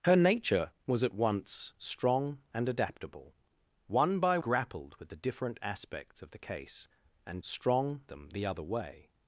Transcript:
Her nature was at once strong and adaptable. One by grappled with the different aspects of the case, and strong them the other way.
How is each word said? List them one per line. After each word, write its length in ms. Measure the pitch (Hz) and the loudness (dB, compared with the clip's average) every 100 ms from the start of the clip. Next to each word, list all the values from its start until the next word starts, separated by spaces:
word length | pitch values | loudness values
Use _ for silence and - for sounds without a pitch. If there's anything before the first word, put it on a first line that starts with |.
Her 120 | 175 | 6
nature 560 | 180 175 233 - 95 78 _ - | 6 6 4 2 2 2 _ 0
was 160 | 123 | 2
at 100 | 123 | 2
once 600 | 98 113 104 - - - _ | 4 2 2 -2 -8 -8 _
strong 640 | - - 123 131 143 143 _ | -8 0 2 4 0 -6 _
and 120 | 113 120 | -2 -2
adaptable. 680 | 123 98 - 76 76 67 _ _ _ _ _ | 0 -2 -4 -12 -12 -18 _ _ _ _ _
One 340 | - 113 160 196 | 0 4 4 4
by 200 | 180 180 | 2 2
grappled 580 | 117 123 - 87 69 - | 2 0 0 -10 -12 -16
with 100 | 82 | -14
the 60 | |
different 420 | 80 131 - 123 113 | -6 -6 -4 -6 -4
aspects 580 | 104 98 - 76 71 - | -6 -6 -8 -10 -12 -18
of 80 | 71 | -18
the 80 | - | -16
case, 500 | - 85 67 - - _ _ _ | -10 -10 -8 -10 -12 _ _ _
and 180 | - 90 | -10 -10
strong 640 | - - 127 127 139 143 - | -6 -2 0 2 0 -6 -12
them 220 | 71 73 | -16 -8
the 160 | 101 101 | -4 -4
other 180 | 85 | -4
way. 460 | 78 113 80 71 _ _ | -4 -6 -6 -14 _ _